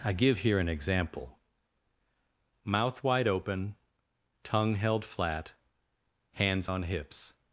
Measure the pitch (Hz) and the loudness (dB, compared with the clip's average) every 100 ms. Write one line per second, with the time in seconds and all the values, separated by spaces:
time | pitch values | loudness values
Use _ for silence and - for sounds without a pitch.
0 | 110 90 131 120 113 98 85 78 80 92 | -2 4 4 4 2 2 2 0 0 0
1 | 85 - 64 - _ _ _ _ _ _ | 0 -6 -12 -16 _ _ _ _ _ _
2 | _ _ _ _ _ _ 104 101 123 123 | _ _ _ _ _ _ 0 2 2 0
3 | 135 127 113 95 104 95 98 104 _ _ | 0 2 2 0 -2 -4 -4 -8 _ _
4 | _ _ _ _ - 110 107 104 110 110 | _ _ _ _ -2 0 2 0 0 -2
5 | - - 85 80 - _ _ _ _ _ | -4 -4 -2 -2 -8 _ _ _ _ _
6 | _ _ _ - 98 95 92 92 85 90 | _ _ _ -2 0 0 -2 -4 -4 -6
7 | - - - _ _ | -6 -12 -12 _ _